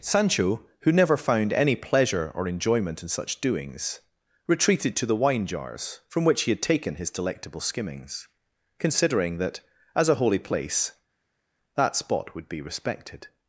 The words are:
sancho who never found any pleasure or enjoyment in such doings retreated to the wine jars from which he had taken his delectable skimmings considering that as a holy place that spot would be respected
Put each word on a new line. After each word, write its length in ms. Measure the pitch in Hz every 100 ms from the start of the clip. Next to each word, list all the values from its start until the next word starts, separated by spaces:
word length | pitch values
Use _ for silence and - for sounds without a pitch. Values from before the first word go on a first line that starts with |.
sancho 600 | - 202 208 - 92 107 - _
who 120 | 156
never 240 | 175 170
found 380 | 147 - 113 107
any 220 | - 143
pleasure 560 | 117 - 135 131 92 78
or 140 | - 90
enjoyment 560 | 87 113 117 92 80
in 60 | 85
such 300 | - - -
doings 600 | 135 90 69 67 - - _ _ _ _ -
retreated 480 | 165 - 190 143
to 100 | -
the 100 | 113
wine 300 | 110 139 127
jars 560 | 92 85 64 58 - - _
from 160 | 165
which 180 | 165 120
he 80 | -
had 100 | 104
taken 340 | - 160 98
his 160 | 76 87
delectable 500 | - 90 - 80 80
skimmings 640 | - - 98 69 65 - - _ _ _ _ _
considering 580 | 170 - 170 117 87 85
that 220 | 90 - _ _ _
as 140 | - 160
a 60 |
holy 240 | 131 120 98
place 540 | - 87 69 - - - _ _ _ _ _ _ _ -
that 180 | 135
spot 400 | - - 92 -
would 140 | 82 80
be 120 | 80
respected 680 | 73 - 127 - - - - _